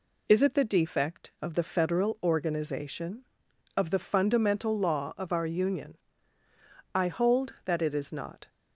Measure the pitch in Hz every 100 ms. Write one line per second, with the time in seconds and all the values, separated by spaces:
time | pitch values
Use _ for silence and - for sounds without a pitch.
0 | _ _ - 214 269 285 233 190 160 151
1 | 147 - - _ 170 160 165 - 160 175
2 | 208 - 180 160 160 151 147 147 143 -
3 | 170 226 _ _ _ _ _ - 165 185
4 | - 196 202 233 214 208 220 214 185 147
5 | 143 - 180 170 165 170 190 180 147 160
6 | _ _ _ _ _ _ - - _ 190
7 | 180 - 240 247 262 - - 170 160 147
8 | 139 147 - - - _ _